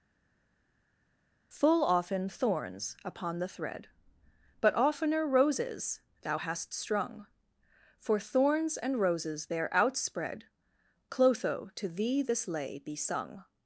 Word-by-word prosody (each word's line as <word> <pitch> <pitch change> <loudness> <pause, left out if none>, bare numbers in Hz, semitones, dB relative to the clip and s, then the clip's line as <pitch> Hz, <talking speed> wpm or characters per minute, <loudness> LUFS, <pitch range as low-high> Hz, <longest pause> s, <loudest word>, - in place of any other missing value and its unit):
Full 310 +2 +5
often 185 +2 +1
thorns 155 - -2
upon 175 -2 -5
the 180 - -2
thread, - - -8 0.7
But 215 - +6
oftener 305 +4 +2
roses, 290 - +2 0.2
thou - - -1
hast - - -4
strung; 210 0 -3 0.7
For 215 -2 +1
thorns 285 +9 +2
and 255 0 -2
roses 160 -5 0
there 165 -1 -3
outspread, 260 +1 +1 0.6
Clotho, 255 -5 +2
to 200 - -4
thee 225 +11 0
this 235 -4 -1
lay 145 -4 -5
be 150 +1 -9
sung! 150 - -4
215 Hz, 110 wpm, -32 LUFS, 175-270 Hz, 0.7 s, But